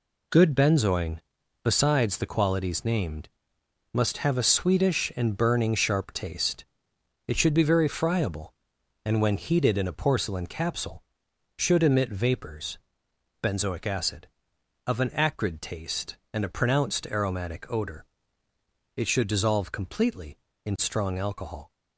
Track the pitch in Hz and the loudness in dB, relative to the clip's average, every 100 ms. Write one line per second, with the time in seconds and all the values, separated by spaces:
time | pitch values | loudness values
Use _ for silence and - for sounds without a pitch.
0 | _ _ _ 160 180 135 147 160 107 90 | _ _ _ 6 6 6 6 6 4 2
1 | 82 80 _ _ _ _ 117 - 147 147 | 0 -4 _ _ _ _ 0 2 2 4
2 | 113 - 110 - 98 95 92 82 113 113 | 2 -2 -4 0 2 0 -2 -2 -2 -2
3 | 87 78 - _ _ _ _ _ _ 117 | -2 -6 -12 _ _ _ _ _ _ 0
4 | 120 - 147 127 - - 180 185 190 165 | 0 0 -2 0 2 2 2 2 2 0
5 | - - 117 98 117 120 113 110 - 98 | -4 -2 -2 2 2 2 2 0 0 0
6 | - - 92 - - - - _ _ _ | -2 -10 -10 -4 -6 -6 -18 _ _ _
7 | _ _ - 120 165 151 151 165 156 - | _ _ -4 2 2 4 4 4 2 0
8 | 165 185 120 80 76 _ _ _ _ _ | -2 0 -2 -4 -12 _ _ _ _ _
9 | 110 110 107 101 - 170 139 98 92 - | -2 2 2 2 0 2 4 2 -2 0
10 | 143 127 - 92 87 - 170 - - - | 0 0 -2 -4 -6 -4 -4 -4 -10 -12
11 | _ _ _ _ _ - - 175 156 131 | _ _ _ _ _ -8 2 4 6 4
12 | 120 98 123 127 - 76 - - _ _ | 2 0 0 0 -4 -10 -10 -12 _ _
13 | _ _ _ _ 107 98 98 87 107 95 | _ _ _ _ -2 0 -2 -2 -4 -4
14 | - - - _ _ _ _ _ - 113 | -4 -8 -20 _ _ _ _ _ -4 -2
15 | 127 - 156 - 101 80 - 82 80 - | -2 0 -2 0 -4 -4 -10 -10 -8 -8
16 | - - _ 110 98 - 120 139 139 - | -10 -16 _ -4 -4 -2 2 2 0 -4
17 | - 107 101 90 87 80 - 117 104 80 | -4 -2 -2 -2 -6 -10 -6 -4 -4 -10
18 | - _ _ _ _ _ _ _ _ - | -18 _ _ _ _ _ _ _ _ -6
19 | 117 135 104 104 110 107 92 - 92 - | -2 0 0 0 2 0 -2 -8 -8 0
20 | 240 101 78 - _ _ 107 101 - 110 | -2 -2 -14 -16 _ _ -6 -4 -2 -2
21 | 98 92 101 - 90 76 - _ _ | -2 -2 -4 -6 -10 -10 -14 _ _